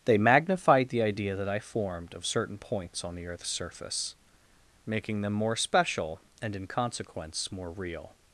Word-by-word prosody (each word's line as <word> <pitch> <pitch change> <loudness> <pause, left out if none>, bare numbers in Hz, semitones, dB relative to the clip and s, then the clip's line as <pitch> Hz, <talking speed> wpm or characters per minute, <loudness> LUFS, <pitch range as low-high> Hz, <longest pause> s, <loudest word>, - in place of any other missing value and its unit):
They - - +7
magnified 135 - +7
the 120 -2 +1
idea 100 -2 0
that 100 +1 -3
I 100 +1 0
formed 95 -7 -5
of 85 - -10
certain 105 0 0
points 90 -4 -6
on 85 0 -8
the 85 0 -10
earth's 85 0 -6
surface, - - -3 0.7
making 110 -1 -3
them 100 0 -1
more 110 +2 0
special, 170 - +2 0.2
and 110 -3 -4
in 95 -1 -9
consequence 120 -9 -4
more 90 -4 -9
real. 85 -2 -9
100 Hz, 165 wpm, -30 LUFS, 90-115 Hz, 0.7 s, They